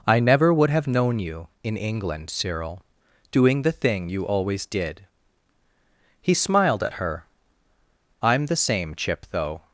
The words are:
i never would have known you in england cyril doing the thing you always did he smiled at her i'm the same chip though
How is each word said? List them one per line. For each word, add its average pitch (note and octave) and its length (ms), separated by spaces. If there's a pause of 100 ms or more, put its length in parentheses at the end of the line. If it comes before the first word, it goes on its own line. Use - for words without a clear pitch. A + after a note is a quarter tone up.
i A2+ 120
never C#3 340
would D3+ 160
have D3 180
known B2 320
you E2 280 (160)
in G#2+ 140
england F#2+ 520
cyril E2 540 (480)
doing C3 300
the D3 100
thing G2 380
you F#2+ 180
always G2 400
did F2+ 400 (1160)
he F#3 120
smiled F3+ 480
at - 120
her E2 320 (960)
i'm B2+ 240
the E3 100
same F2+ 380
chip - 360
though D#2 320 (120)